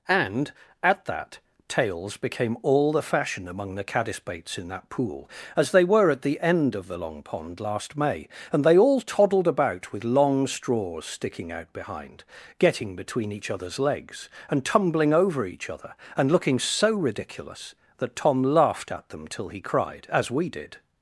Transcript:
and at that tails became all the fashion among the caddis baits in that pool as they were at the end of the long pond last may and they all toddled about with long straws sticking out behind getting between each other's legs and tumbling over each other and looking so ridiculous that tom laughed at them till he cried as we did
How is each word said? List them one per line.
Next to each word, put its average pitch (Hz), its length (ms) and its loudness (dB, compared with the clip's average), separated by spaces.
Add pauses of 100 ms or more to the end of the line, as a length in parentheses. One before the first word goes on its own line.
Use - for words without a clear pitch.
and 143 440 0 (320)
at 185 220 2
that - 340 -8 (280)
tails 101 500 -2
became 120 460 -4
all 143 280 4
the 151 120 0
fashion 135 440 -4
among 95 280 -8
the 101 80 -6
caddis 110 360 -2
baits - 380 -10
in 90 100 -10
that 92 220 -12
pool 80 400 -6 (260)
as 160 160 2
they 185 120 8
were 196 260 6
at 139 120 0
the 147 180 -2
end 160 360 4
of 95 120 -6
the 92 100 -6
long 80 260 -8
pond 85 360 -10
last 104 360 -6
may 135 320 -2 (240)
and 147 140 2
they 165 120 8
all 254 240 8
toddled 196 500 2
about 135 440 -2
with 104 120 -8
long 135 440 4
straws 95 560 -4
sticking - 480 -8
out 82 220 -10
behind 78 500 -12 (340)
getting 117 380 2
between 104 360 -6
each 104 180 -10
other's 92 300 -8
legs 123 500 -4 (200)
and - 140 0
tumbling 160 480 4
over 156 340 2
each - 220 -12
other - 260 -12 (220)
and 139 140 2
looking 151 300 4
so - 320 2
ridiculous 107 840 -6 (240)
that - 180 -6
tom 131 280 2
laughed 139 480 2
at 85 180 -10
them 78 160 -12
till 92 220 -8
he 98 120 -12
cried 85 520 -2
as 143 180 0
we 151 200 -4
did - 280 -12 (240)